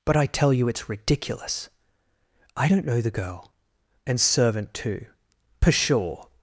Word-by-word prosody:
"But 155 0 +3
I 150 - +4
tell 140 +1 +2
you 125 -2 +2
it's 115 -1 -5
ridiculous. 110 +7 -3 0.9
I 135 - +2
don't 195 +2 +3
know 120 -2 0
the 115 -1 -2
girl 95 -1 -9 0.6
and 125 -1 -1
servant, 115 -3 +3
too. - - -6 0.6
Pshaw!" - - +2
120 Hz, 140 wpm, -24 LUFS, 110-140 Hz, 0.9 s, I